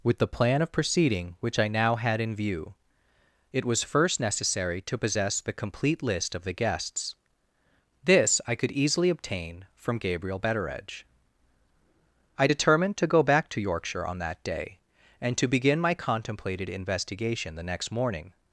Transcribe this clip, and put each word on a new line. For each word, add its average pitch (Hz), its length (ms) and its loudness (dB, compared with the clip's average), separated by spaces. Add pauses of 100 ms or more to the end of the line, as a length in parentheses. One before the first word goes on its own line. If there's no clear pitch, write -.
With 117 140 4
the 107 100 2
plan 131 360 2
of 165 80 -4
proceeding 110 680 0
which 120 180 -2
I 107 80 4
now 113 280 2
had 113 240 0
in 113 160 -2
view, 101 380 -4 (800)
it 131 120 0
was 117 180 2
first 165 360 2
necessary 95 600 -2
to - 160 -4
possess 101 440 0
the - 120 -4
complete 139 480 -2
list 98 320 -2
of 90 100 -6
the 92 100 -4
guests. - 600 -4 (880)
This 170 440 6
I 120 80 0
could 123 160 -2
easily 147 380 2
obtain 90 560 -6 (100)
from 120 240 -4
Gabriel 92 400 -2
Betteredge. 101 680 -4 (1300)
I 139 120 4
determined 160 540 4
to 170 100 2
go 160 160 6
back 143 260 4
to 117 100 -4
Yorkshire 87 460 -2
on 90 120 -4
that 82 260 -6
day, 80 340 -6 (420)
and 123 160 -2
to 131 120 0
begin 139 320 4
my 170 140 2
contemplated 101 760 -4
investigation 95 880 -4
the 82 80 -8
next 90 260 -6
morning. 110 440 -4 (180)